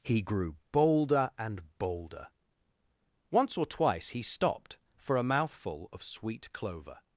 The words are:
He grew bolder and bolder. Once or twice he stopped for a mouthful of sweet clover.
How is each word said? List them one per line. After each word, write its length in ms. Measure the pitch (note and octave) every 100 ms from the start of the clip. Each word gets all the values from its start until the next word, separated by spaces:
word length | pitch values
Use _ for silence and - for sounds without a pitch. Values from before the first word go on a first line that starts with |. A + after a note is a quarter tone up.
He 180 | - A2+
grew 340 | F#2+ G#2 F2 D2+ _
bolder 580 | D3 D#3 D#3 D3 C#3+ C3 -
and 240 | A2 G2 D#2+ _
bolder. 500 | F#2 F2 E2 - - _ _ _ _ _ _ _ _ _ _
Once 260 | G3+ C4+ -
or 80 |
twice 440 | D#3 - D#3 F2 -
he 140 | B2
stopped 540 | A2+ - D3 - - - _
for 220 | _ - B2+
a 60 |
mouthful 680 | B2 C#3 D#3 - G2 D2+ F2
of 120 | F#2
sweet 460 | - - A2 A2+ -
clover. 460 | - G#2 E2+ C#2+ C2 _